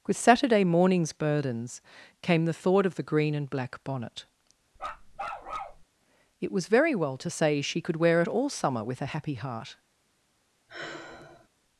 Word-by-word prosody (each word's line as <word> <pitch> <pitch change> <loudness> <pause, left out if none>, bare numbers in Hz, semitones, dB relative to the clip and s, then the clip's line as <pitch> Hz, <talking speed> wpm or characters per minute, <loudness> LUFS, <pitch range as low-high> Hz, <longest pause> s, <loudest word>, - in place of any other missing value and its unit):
With 200 - 0
Saturday 235 -3 +6
morning's 175 -2 +3
burdens 135 -6 -3 0.4
came 170 -2 +3
the 165 -2 -2
thought 195 +1 +3
of 175 - -7
the - - -6
green 150 0 0
and 145 -1 -5
black 130 -2 -7
bonnet. 135 -5 -9 2.2
It - - -6
was 180 -4 -3
very 265 - +5
well 145 - -2
to 175 +5 -8
say 150 -4 +1
she 170 +5 -2
could 170 +1 -4
wear 170 +1 +4
it 170 - +1
all 260 +5 -1
summer 125 - -2
with 130 +4 -8
a 140 - -6
happy 155 -2 -6
heart. 120 -2 -10
160 Hz, 150 wpm, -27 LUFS, 140-185 Hz, 2.2 s, Saturday